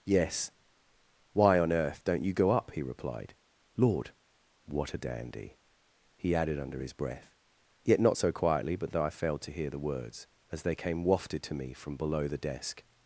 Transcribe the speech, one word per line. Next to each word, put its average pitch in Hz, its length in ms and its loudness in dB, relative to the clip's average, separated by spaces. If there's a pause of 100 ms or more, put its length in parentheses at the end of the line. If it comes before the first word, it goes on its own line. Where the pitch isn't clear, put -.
"Yes. 92 460 2 (800)
Why 98 260 8
on 85 120 4
earth 80 320 0
don't 85 200 0
you 95 100 0
go 92 160 4
up?" 113 220 0
he 78 100 -4
replied. 60 540 -8 (420)
"Lord, 107 340 2 (540)
what 73 280 -4
a - 40 -6
dandy!" 58 600 -8 (600)
he 87 180 0
added 78 240 0
under 67 200 -8
his 65 140 -8
breath, 64 400 -8 (500)
yet 113 160 6
not 113 180 6
so 85 180 2
quietly 80 420 0
but 80 160 -6
that 82 120 0
I 78 60 0
failed 76 340 -2
to - 80 -12
hear 76 180 -4
the 71 100 -6
words 65 480 -6 (240)
as 80 120 -8
they 85 120 0
came 85 300 -4
wafted 90 400 2
to - 120 -8
me 65 180 -6
from 71 240 -10
below 76 320 -2
the 71 80 -4
desk. 67 460 -8 (220)